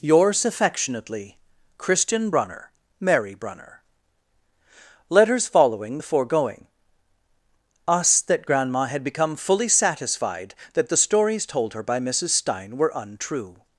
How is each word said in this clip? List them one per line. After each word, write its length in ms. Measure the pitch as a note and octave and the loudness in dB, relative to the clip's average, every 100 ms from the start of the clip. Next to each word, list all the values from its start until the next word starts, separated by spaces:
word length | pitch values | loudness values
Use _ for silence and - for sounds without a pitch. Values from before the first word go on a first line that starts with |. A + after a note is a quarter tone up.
Yours 420 | D3+ D#3+ G3 G3+ | 6 6 6 2
affectionately, 920 | A#3+ - G3 - - A#2 - A2 G2+ _ _ _ _ _ | -2 0 0 0 -6 -6 -8 -10 -10 _ _ _ _ _
CHRISTIAN 540 | - F#3 - A3+ A3 | -2 0 0 -2 0
BRUNNER, 400 | D#3 G2 - - _ _ _ | 0 -2 -10 -18 _ _ _
MARY 340 | F#3 D3+ G2+ G2 | 0 0 0 -10
BRUNNER. 460 | G#2+ F2 - - _ _ _ _ _ _ _ _ _ - - _ _ | -12 -12 -20 -20 _ _ _ _ _ _ _ _ _ -20 -20 _ _
Letters 360 | F#3 A3 B3 - | 4 6 2 2
following 480 | F3 C3+ G#2+ G#2+ | 6 6 2 -8
the 80 | C#3+ | -10
foregoing 640 | - D3 B2 D#3+ B2 - - _ _ _ _ _ _ _ _ _ _ _ - | -2 -2 2 0 0 -6 -20 _ _ _ _ _ _ _ _ _ _ _ 0
us 300 | F3 F3 - | 2 2 0
that 260 | - F3 | 2 -2
grandma 420 | - C#3 C3 B2+ | 2 0 0 -2
had 180 | C3 C#3+ | -2 -4
become 320 | C3+ D3 D#3 D3+ | -6 -2 -2 -2
fully 320 | - G3 A#3 | 0 0 2
satisfied 840 | - G3 D#3 C3 - A2 F2 G2 - - | 2 0 -2 -8 -4 -6 -6 -12 -18 -6
that 160 | - D#3 | -4 0
the 80 | E3+ | 0
stories 480 | - G#3+ G#3+ A3 | 2 2 2 -2
told 300 | - C#3+ A2+ | -4 -4 -4
her 80 | A2 | -6
by 160 | A2 B2 | -4 -4
Missus 340 | B2+ B2 E3+ | -2 -4 -2
Stein 440 | - - F#2+ G2 B2+ | -2 -2 -6 -8 -2
were 140 | D#3 | -2
untrue. 600 | C3+ G#2 G#2 - D3 F#2+ F2+ _ | -2 -12 -12 -8 -8 -8 -16 _